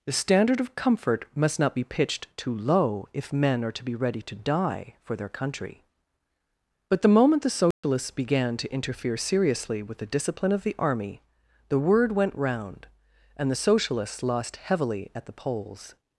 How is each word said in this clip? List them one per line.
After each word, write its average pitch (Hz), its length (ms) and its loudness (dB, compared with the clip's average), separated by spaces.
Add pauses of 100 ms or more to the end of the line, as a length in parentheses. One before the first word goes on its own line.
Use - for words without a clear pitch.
The 139 40 -6
standard 220 480 4
of 247 160 -6
comfort 135 500 0 (100)
must 147 240 0
not 143 160 2
be 123 80 0
pitched - 420 -2 (100)
too 120 220 -4
low 113 560 2
if - 180 -6
men 139 320 2
are 113 80 -2
to - 120 -12
be 123 100 -2
ready 120 300 -2
to - 120 -10
die 123 680 -2
for 117 120 -6
their 101 140 -6
country. - 540 -8 (1040)
But 190 140 2
the 214 160 8
moment 285 240 6
the 269 80 0
Socialists 147 580 0
began 127 480 0
to - 160 -6
interfere 123 440 -4
seriously 127 680 0
with 107 160 -10
the 107 80 -6
discipline 170 440 -2
of 202 120 -2
the 214 160 -4
Army 110 420 -2 (480)
the 139 100 2
word 214 320 4
went 196 240 0
round, 120 520 -4 (500)
and 139 120 0
the 131 60 0
Socialists 131 680 0
lost 120 320 -2
heavily 120 580 -2
at 117 120 -12
the 117 80 -16
polls. 104 600 -8 (220)